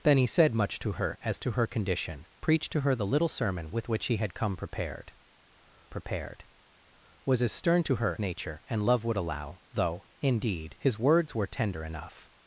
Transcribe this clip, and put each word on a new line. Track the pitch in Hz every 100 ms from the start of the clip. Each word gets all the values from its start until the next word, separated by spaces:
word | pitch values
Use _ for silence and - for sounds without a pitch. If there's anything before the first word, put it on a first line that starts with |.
Then | 156 139
he |
said | 127 - 156
much | 113 101 -
to | 110
her | 90 90 85
as | 113 101
to | 127
her | 113 117
condition, | 113 98 87 - 73 - _
preached | - 156 -
to | 156
her | 139
the | 123
little | 101 143 165
sermon | - 107 92 78
with | 113 -
which | 110 -
he | 110
had | 107
come | - 107 92
prepared | 92 - 82 - - - _ _ _ - - - -
prepared; | - - 92 78 - - _ _ _ - - - -
was | - 127
as | 120
stern | - 170 175
to | 165 110
her | 110 82
nature | 101 85 85 78 -
and | 110
love | 104 123
would | 117 101
allow, | 85 73 73 87 _
though, | 117 87 87 - _
indeed, | 139 120 110 85 78 -
his | 139 107
words | 123 170 160 113
were | 98
tender | - 107 82
enough. | 80 80 - - - _